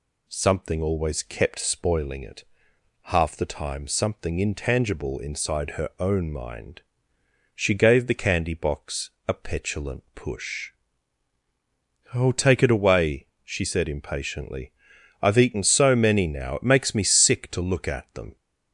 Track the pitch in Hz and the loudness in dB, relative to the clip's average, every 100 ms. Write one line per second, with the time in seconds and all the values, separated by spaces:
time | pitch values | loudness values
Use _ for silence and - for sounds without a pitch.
0 | _ _ _ - 98 95 - 80 80 80 | _ _ _ 0 2 2 -2 -4 -2 -2
1 | 78 73 - - - - - - 90 82 | -2 -4 -8 -2 -2 -2 -6 -2 0 0
2 | 71 67 58 - _ _ _ _ _ _ | -2 -8 -12 -16 _ _ _ _ _ _
3 | - 87 78 - 90 - 76 69 73 - | -2 0 0 -2 -8 -6 -6 -6 -6 -2
4 | 107 - 82 85 104 98 - 123 113 85 | -2 -4 -4 -2 -2 -2 0 0 0 -4
5 | 69 67 71 76 - 78 73 - 78 _ | -6 -6 -8 -8 -4 -4 -4 -6 -8 _
6 | 92 98 82 71 60 58 52 - _ _ | 0 0 -2 -6 -10 -12 -16 -20 _ _
7 | _ _ _ _ _ - - 101 110 123 | _ _ _ _ _ -6 -2 4 6 6
8 | 123 123 104 85 82 80 76 73 - - | 2 -2 2 0 -2 -2 -2 -2 -6 -10
9 | - _ - - - 73 - - 69 65 | -10 _ -6 -6 -6 -6 -6 -6 -8 -10
10 | _ - 76 60 - - - _ _ _ | _ -12 -10 -8 -10 -10 -12 _ _ _
11 | _ _ _ _ _ _ _ _ _ _ | _ _ _ _ _ _ _ _ _ _
12 | _ 123 127 123 135 131 127 110 98 92 | _ 0 2 4 4 6 4 6 6 6
13 | 80 69 _ _ - - 95 95 76 73 | 4 -2 _ _ -12 -6 -2 -2 -2 -4
14 | - 71 69 - 67 67 64 _ _ - | -6 -8 -6 -10 -10 -10 -12 _ _ -20
15 | _ _ 101 107 123 104 95 - 139 123 | _ _ 2 4 4 2 0 4 4 6
16 | 113 104 85 71 65 71 123 135 - 113 | 4 4 2 -2 -6 -4 2 2 2 -2
17 | 92 - - - - - 90 90 - 65 | 2 4 4 2 -2 -6 -2 -4 -4 -8
18 | - - - - _ _ _ | -10 -16 -16 -18 _ _ _